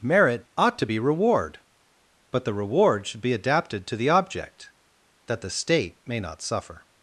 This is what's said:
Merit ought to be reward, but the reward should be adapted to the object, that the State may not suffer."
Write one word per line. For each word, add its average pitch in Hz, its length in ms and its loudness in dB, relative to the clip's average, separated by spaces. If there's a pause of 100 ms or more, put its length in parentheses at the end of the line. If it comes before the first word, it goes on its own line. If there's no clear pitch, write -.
Merit 139 460 4 (100)
ought 226 220 2
to - 80 0
be 110 140 -2
reward, 147 600 0 (720)
but 123 140 -2
the 107 100 -4
reward 104 520 0
should 110 140 -12
be 123 120 0
adapted 120 540 -2
to 117 100 -6
the 120 120 0
object, 170 640 -2 (560)
that 117 140 -4
the 92 100 -10
State 131 560 -2
may 117 140 -4
not 80 200 -10
suffer." - 440 -6 (180)